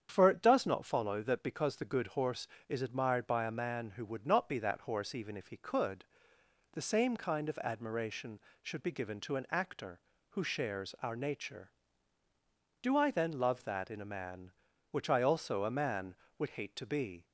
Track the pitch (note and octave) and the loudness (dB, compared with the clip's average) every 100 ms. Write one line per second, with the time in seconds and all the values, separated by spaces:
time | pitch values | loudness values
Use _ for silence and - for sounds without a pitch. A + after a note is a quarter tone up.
0 | - - F#3+ F3 A3+ C4 - C#3 - C3+ | 0 8 8 10 8 8 6 -2 0 0
1 | G#2+ G#2 A2 B2 - - D3+ - G#2 C3 | 2 0 0 0 0 0 -2 0 -2 -2
2 | A2 - B2+ A#2+ - - - C#3 B2+ B2+ | 0 -2 -2 -2 -10 -18 -6 -4 -2 0
3 | C3 B2 A#2+ A#2 A2+ A2+ A#2+ A#2+ A#2 G2 | 2 0 2 0 0 -2 -4 -4 -6 -10
4 | G#2+ A2+ A#2 A3 - B2+ G#2 - - G#2+ | -8 -6 2 2 2 -2 0 -2 -2 -4
5 | G2+ B2 G#2 G#2 - A2+ - C4+ A#2 F#2+ | -4 -8 -8 -10 -12 -14 -2 0 0 -4
6 | - _ _ _ _ _ _ - - G#3+ | -14 _ _ _ _ _ _ -8 0 2
7 | B3 A#3 - D3+ D3+ - A#2+ A2 A2+ A2+ | 2 0 -2 -2 -2 -4 -6 -4 -4 -2
8 | A2+ - A#2+ G#2 - _ - D3+ F3 C#3 | -2 -6 -10 -12 -18 _ -10 -6 -6 -6
9 | G#2 G#2 - C3+ - F3 F#3 - G2 F2 | -6 -6 -4 -4 -2 -4 -4 -8 -12 -12
10 | _ _ _ - E3 - A#2+ G2+ F#2+ - | _ _ _ -6 -4 -2 -2 -2 -6 -6
11 | B2 A#2 C#3+ C#3 - G2 F#2 _ _ _ | -6 -4 -4 -4 -8 -12 -18 _ _ _
12 | _ _ _ _ _ _ _ _ B3 C#4+ | _ _ _ _ _ _ _ _ 2 4
13 | D4 F3 E3 D3 B2 B2+ - G2 F#2+ G#2+ | 4 2 0 2 0 0 -2 -4 -4 -8
14 | G#2 G2+ F2+ F2+ F#2 _ _ _ _ D3 | -6 -6 -6 -10 -14 _ _ _ _ -6
15 | - C3 B2+ D#3+ - G2+ G#2 C3 D3 G2+ | 2 4 4 2 0 -2 0 0 0 -2
16 | F#2 - - _ D3 - G2+ - A2+ D3 | -6 -12 -20 _ -6 -4 -10 -10 -4 -4
17 | A#2 E2+ _ | -4 -8 _